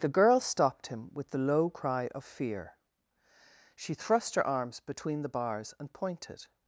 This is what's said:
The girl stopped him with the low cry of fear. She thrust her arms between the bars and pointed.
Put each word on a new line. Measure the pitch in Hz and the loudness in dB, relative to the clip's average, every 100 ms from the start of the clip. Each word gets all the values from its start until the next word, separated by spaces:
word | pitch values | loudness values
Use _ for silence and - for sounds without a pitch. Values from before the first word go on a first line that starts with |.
The | 151 | 2
girl | 185 214 254 | 6 8 6
stopped | - - 139 - - | 2 2 2 2 -12
him | 113 110 | -10 -8
with | - 135 | -10 -6
the | 139 | -2
low | 135 147 170 | 2 4 2
cry | - 139 127 123 | -2 -4 -2 -4
of | - | -8
fear. | - - 127 101 82 _ _ _ _ _ _ _ - - _ | -14 -6 -4 -4 -10 _ _ _ _ _ _ _ -20 -20 _
She | - - | -14 -8
thrust | 160 - 226 - | -8 2 2 2
her | 185 | 0
arms | - 135 123 - | 2 0 -2 -8
between | - 135 160 151 | -12 -6 -4 -4
the | 143 | -4
bars | 131 120 107 110 - | -2 -2 -4 -6 -12
and | 147 | -16
pointed. | - 190 170 - 95 - _ | -8 -6 -6 -12 -14 -18 _